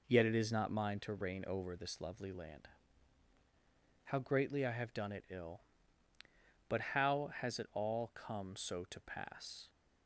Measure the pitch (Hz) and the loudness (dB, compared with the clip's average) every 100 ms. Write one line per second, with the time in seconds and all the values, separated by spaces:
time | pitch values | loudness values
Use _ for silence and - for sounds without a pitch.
0 | - 120 113 113 110 110 101 107 104 101 | 8 6 8 4 4 2 2 0 0 -2
1 | - 101 95 95 - 95 92 87 87 - | -4 -2 -2 -2 -2 -2 -4 -6 -8 -6
2 | 80 95 95 92 78 76 - - _ - | -6 -6 -8 -6 -10 -12 -18 -20 _ -20
3 | - _ _ - _ _ _ _ _ _ | -20 _ _ -20 _ _ _ _ _ _
4 | - 139 123 135 139 143 127 117 117 - | -2 -2 4 4 4 2 0 0 -4 -2
5 | 104 101 - 92 82 90 _ _ _ _ | -4 -4 -8 -8 -8 -10 _ _ _ _
6 | _ _ - - - _ _ 117 - 143 | _ _ -20 -20 -20 _ _ 0 2 4
7 | 139 143 143 - 123 110 - 101 107 113 | 6 4 0 -2 -2 -2 -4 -2 0 0
8 | 117 - - 107 98 95 - 90 87 - | -2 -8 -6 -6 -6 -8 -4 -4 -6 -12
9 | - - - - - - - _ _ _ | -10 -8 -8 -10 -14 -14 -18 _ _ _